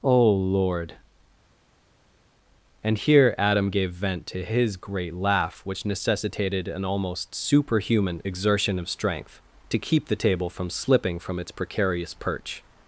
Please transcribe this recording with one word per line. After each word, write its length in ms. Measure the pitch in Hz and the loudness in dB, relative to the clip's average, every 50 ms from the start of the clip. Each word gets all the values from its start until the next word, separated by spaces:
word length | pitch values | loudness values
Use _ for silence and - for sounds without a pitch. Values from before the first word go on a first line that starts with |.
| - | 4
Oh 280 | 139 127 123 120 110 | 4 6 6 6 6
Lord!" 640 | 101 98 95 95 95 98 95 92 90 85 85 82 - - _ _ _ _ _ _ _ _ _ _ _ _ _ _ _ _ _ _ _ _ _ _ _ _ _ _ _ _ _ _ _ _ _ _ _ _ | 6 4 2 2 2 2 2 0 0 -2 -6 -8 -12 -20 _ _ _ _ _ _ _ _ _ _ _ _ _ _ _ _ _ _ _ _ _ _ _ _ _ _ _ _ _ _ _ _ _ _ _ _
And 160 | - 107 110 | 0 0 0
here, 380 | 104 - - 151 143 135 120 - - | 0 2 6 6 6 6 6 2 2
Adam 320 | 101 104 104 101 98 98 | 0 2 2 2 2 2
gave 220 | 92 101 95 90 | 0 0 -2 -2
vent 360 | 87 87 101 95 92 85 - - | -4 -4 -4 -2 -2 -4 -8 -8
to 160 | - 92 90 | -8 -8 -6
his 320 | - 113 120 123 113 98 | -2 0 0 2 0 -2
great 380 | 87 - - 98 95 90 85 82 | -6 -10 -6 -6 -4 -4 -4 -6
laugh 480 | 90 95 101 101 95 85 80 - - - | -2 0 2 2 2 0 -2 -6 -10 -8
which 220 | 95 95 - - | -8 -8 -6 -4
necessitated 840 | 104 98 - - 120 107 - - 104 - - 101 95 95 95 90 95 | -4 -4 -2 0 0 0 0 -2 -6 -2 -2 -2 -2 -2 -2 -4 -4
an 160 | 78 92 98 | -6 -4 -4
almost 500 | 95 98 98 95 90 87 - - _ - | -2 -2 -2 -2 -4 -6 -8 -10 _ -10
superhuman 880 | - - - 143 147 143 - 117 107 - - 117 107 98 92 85 82 - | -10 -2 2 2 2 4 2 0 0 2 2 2 2 2 2 -2 -4 -6
exertion 560 | 98 90 92 95 104 104 101 - - 95 90 | -6 -6 0 2 2 2 2 0 -2 -2 -2
of 100 | 87 - | -4 -6
strength 500 | - - - 101 85 73 - - - - _ _ _ - - - | -6 -2 -2 -2 -2 -4 -10 -14 -20 -20 _ _ _ -20 -8 -4
to 80 | - | -4
keep 300 | 110 - - 165 147 - | -4 0 0 0 0 0
the 80 | - 110 | -2 -4
table 340 | - - 107 95 87 90 87 | 0 2 0 2 2 -2 -6
from 200 | - - 92 87 | -4 -6 -8 -6
slipping 500 | - - - - 135 123 - 95 85 87 | -6 -6 2 2 2 4 2 -2 -4 -4
from 200 | - - 92 87 | -6 -6 -6 -6
its 120 | 87 - | -6 -8
precarious 600 | - - 92 - - - 101 95 90 87 85 - - | -8 -8 -8 -6 -2 0 0 0 0 -2 -4 -8 -12
perch. 500 | - - 95 82 - - - - - _ _ _ _ _ | -6 -6 -6 -6 -6 -8 -14 -14 -14 _ _ _ _ _